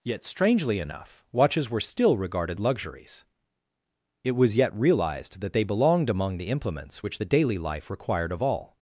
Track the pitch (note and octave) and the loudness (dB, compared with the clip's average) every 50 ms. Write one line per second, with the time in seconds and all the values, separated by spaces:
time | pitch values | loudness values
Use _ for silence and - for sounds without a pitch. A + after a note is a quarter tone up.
0 | _ A#2+ A2 G2+ - - - - F3+ G#3+ A#3+ G#3+ D#3+ B2 G#2 F#2+ E2 D2 - - | _ -6 -6 -6 -6 -8 -2 0 2 2 4 2 2 0 0 -2 -2 -6 -8 -12
1 | - - - - _ _ - A#2+ C3+ - - E3 C#3 A2+ A#2 G#2+ - - - - | -16 -20 -20 -20 _ _ 2 4 4 4 4 0 -2 0 -2 0 0 0 0 4
2 | B3 G#3+ C#3 G2 F#2+ F2 F#2+ F2+ E2+ E2+ F2 F2+ G#2 B2 C#3 - - E2 C2+ C2+ | 4 4 4 4 0 -2 -2 -2 -2 -2 -2 0 0 0 0 -2 -6 -12 -12 -14
3 | - - - - _ _ _ _ _ _ _ _ _ _ _ _ _ _ _ _ | -12 -12 -12 -12 _ _ _ _ _ _ _ _ _ _ _ _ _ _ _ _
4 | _ _ _ _ - B2+ B2 B2 B2+ A2+ G2+ A#2 C3 - - G#2 A#2+ E3 F3 G#2+ | _ _ _ _ -4 -2 4 6 4 6 6 4 2 2 2 2 2 4 4 4
5 | E2+ D#2+ D2 C2 C#2+ - - F#2 G2 F#2+ - A2+ G#2+ F#2+ G#2 G#2 C3 D#3 E3+ F3 | 2 -2 -2 -6 -8 -10 -10 -8 -8 -2 0 0 0 0 0 2 4 4 4 2
6 | D#3 A#2+ G#2 F#2+ F#2+ F#2+ F#2 E2+ F2+ F2+ C3 D3 - G#2 E2 C#2+ - - - - | 2 0 0 0 -2 -2 -4 -6 -4 -4 -4 -4 -4 -4 -6 -6 -8 -10 -10 -8
7 | - G2+ - - - F2 C3 D3+ D#3+ B2 G#2 F2+ D#2+ D#2 D2+ D2+ - - G2 - | -6 -8 -6 -6 -2 0 2 2 2 2 -2 -2 -4 -4 -6 -6 -8 -12 -14 -10
8 | - - G#2 F2 E2+ E2 F2+ E2+ B2 C#3 A2+ - - - _ _ _ | -4 -2 -2 -2 -2 -2 -4 -4 -2 -2 -2 -4 -6 -14 _ _ _